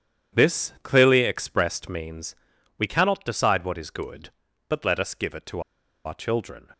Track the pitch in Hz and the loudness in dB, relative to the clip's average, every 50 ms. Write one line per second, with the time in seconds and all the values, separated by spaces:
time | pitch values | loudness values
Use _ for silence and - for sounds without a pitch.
0 | _ _ _ _ _ _ _ 117 131 170 - - - - - - _ - - 131 | _ _ _ _ _ _ _ 4 4 4 2 -4 -6 -8 -10 -16 _ 4 6 8
1 | 131 135 131 127 123 107 - - - - _ 101 87 85 - - - - 90 85 | 8 8 8 6 4 2 -2 -4 -8 -2 _ 0 0 0 -2 -6 -8 -6 -8 -8
2 | 80 80 80 80 82 - - _ _ _ _ _ _ _ _ _ 110 - - 160 | -8 -8 -12 -12 -12 -14 -16 _ _ _ _ _ _ _ _ _ -6 -2 0 0
3 | 180 202 196 - _ - 110 - - 110 98 92 85 90 87 82 78 76 _ - | 2 2 0 -2 _ -8 -4 0 2 2 2 2 0 -4 -6 -6 -8 -10 _ -10
4 | 78 64 62 64 - - _ _ _ _ _ _ _ _ 151 143 - 98 87 - | -10 -10 -10 -16 -18 -20 _ _ _ _ _ _ _ _ -6 -2 0 0 0 0
5 | 98 - - _ 101 82 - 78 _ - - 87 80 _ _ _ _ _ _ _ | -2 -6 -4 _ -6 -6 -6 -10 _ -10 -8 -8 -10 _ _ _ _ _ _ _
6 | _ 78 - - - 113 113 117 107 - - - - _ - | _ -12 -12 -8 -4 -2 -2 -2 -2 -8 -16 -18 -20 _ -20